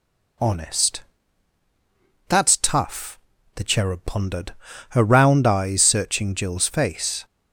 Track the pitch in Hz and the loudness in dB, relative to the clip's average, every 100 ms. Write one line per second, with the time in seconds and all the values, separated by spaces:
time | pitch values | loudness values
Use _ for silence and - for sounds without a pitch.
0 | _ _ _ _ 120 90 78 - - - | _ _ _ _ -2 -2 -6 -2 -2 -4
1 | - _ _ _ _ _ _ _ _ _ | -18 _ _ _ _ _ _ _ _ _
2 | _ _ _ 185 - - - 147 101 - | _ _ _ 2 2 2 2 0 -2 -10
3 | - - _ _ _ - 98 - 98 85 | -14 -18 _ _ _ -12 -2 0 0 -4
4 | - 107 95 87 90 - - - - 123 | -6 -4 -4 -6 -10 -16 -20 -20 -2 2
5 | 107 127 139 139 123 98 95 95 - 107 | 6 6 6 6 4 2 0 2 2 2
6 | 92 - 101 92 95 90 - - 117 - | -2 -4 -4 -4 -6 -4 -4 -2 -2 -2
7 | - - - _ _ | -8 -8 -12 _ _